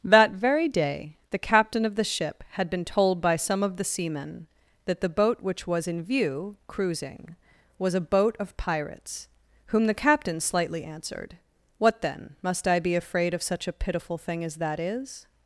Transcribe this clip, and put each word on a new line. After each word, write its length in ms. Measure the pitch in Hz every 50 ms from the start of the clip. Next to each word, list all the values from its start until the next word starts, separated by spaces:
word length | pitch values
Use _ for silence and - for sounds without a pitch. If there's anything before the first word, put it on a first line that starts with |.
| -
That 280 | 185 202 220 220 214
very 360 | 196 190 220 254 285 311 330
day 460 | 311 - 180 151 143 143 - - 151 - _ _ _
the 80 | -
captain 480 | 185 - - 226 214 214 214 - 226 220
of 100 | 220 202
the 80 | 214 214
ship 400 | - - - 170 147 - _ - _
had 180 | - - 190 160
been 160 | 185 180 175
told 360 | - - 208 196 190 185 175
by 140 | - 175 165
some 260 | 160 - - 196 196
of 160 | 202 196 180
the 60 | 180 190
seamen 640 | - - - 175 160 156 143 143 151 160 - 160 _ _ _ _ _ _ _ _
that 140 | - 180 -
the 100 | - 180
boat 280 | 156 - 208 226 240 -
which 260 | - 190 180 - -
was 200 | - 175 170 160
in 140 | 180 170 170
view, 560 | 160 185 262 269 220 147 135 143 180 208 208 _ _
cruising, 680 | - - - 196 180 165 - - 135 - - - - 170 _ _ _ _ _ _ _ _
was 160 | _ 185 185 175
a 80 | 185
boat 340 | 170 - 202 196 202 226 -
of 180 | - 202 180 -
pirates; 720 | - - 185 165 156 147 - - - _ - - - - _ _ _ _ _ _ _ _
whom 200 | - - 214 226
the 60 | 220 208
captain 460 | - - 294 302 294 - 185 165 165
slightly 460 | - - - 180 170 - 165 165
answered, 560 | - 160 156 156 - - - - - - 175 - _ _ _ _ _ _ _ _
'What 240 | 214 226 - -
then, 320 | - 147 139 - - - 143 _
must 240 | - 185 180 - -
I 120 | 180 175 175
be 160 | 165 180 175
afraid 380 | 175 - - - 175 175 175
of 80 | 170 165
such 260 | - - 180 - -
a 60 | 185
pitiful 460 | - _ - - 175 170 - - 175 160
thing 260 | - - 170 170 170
as 120 | 165 151
that 220 | 160 165 156 151 160
is? 480 | 165 180 214 247 269 262 - - - _ _ _ _